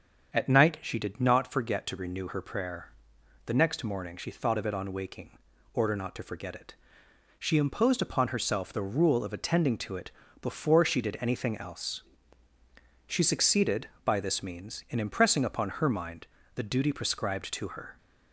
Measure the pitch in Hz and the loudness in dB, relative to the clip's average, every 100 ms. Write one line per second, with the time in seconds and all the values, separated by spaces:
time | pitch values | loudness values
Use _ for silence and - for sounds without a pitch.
0 | _ _ _ 123 120 135 160 - - 113 | _ _ _ -2 4 8 6 4 -6 -4
1 | 104 - 127 127 135 139 117 101 - 92 | -4 2 4 4 2 -4 0 -2 -4 -6
2 | 90 92 92 98 - 104 90 87 - - | -4 -4 -4 -6 -4 -6 -6 -8 -12 -20
3 | - _ - _ - 120 160 - 110 98 | -20 _ -20 _ -2 2 2 0 -4 -4
4 | 90 87 - - 120 110 104 101 98 95 | -6 -8 -10 -4 0 0 0 -4 -4 -6
5 | 95 - - - _ _ _ - 110 104 | -6 -10 -16 -20 _ _ _ 0 0 0
6 | 95 - - 90 92 - - - _ - | -6 -8 -10 -8 -8 -10 -16 -20 _ -20
7 | - _ _ _ - 156 143 - 240 254 | -20 _ _ _ 0 2 2 2 2 4
8 | - - 123 120 - 104 92 113 98 120 | 0 0 0 0 -2 -2 -2 -4 -2 4
9 | 170 123 107 104 - 175 151 113 - 92 | 4 4 0 -6 0 2 2 0 -4 -6
10 | - - - - 123 - 151 160 160 127 | -8 -18 -20 -8 -8 -4 6 6 6 2
11 | 107 - 117 127 123 110 107 - - - | -2 -2 -2 0 -2 -4 -8 -8 -10 -10
12 | - _ _ - _ _ _ - _ _ | -14 _ _ -20 _ _ _ -20 _ _
13 | _ - 156 156 - 202 196 104 - - | _ 0 2 2 2 4 4 0 -4 -4
14 | - 104 98 - 95 87 101 - - 120 | 0 0 0 -4 -4 -10 -12 -14 -4 -4
15 | 107 - 226 156 123 - 101 - 151 101 | -2 2 4 4 0 -2 -4 0 0 0
16 | 82 87 - _ _ - 104 127 143 - | -6 -12 -18 _ _ -10 -2 0 0 -2
17 | 110 - 104 95 - - 101 - - - | -6 -2 -2 -4 -6 -6 -6 -8 -14 -18
18 | _ _ _ | _ _ _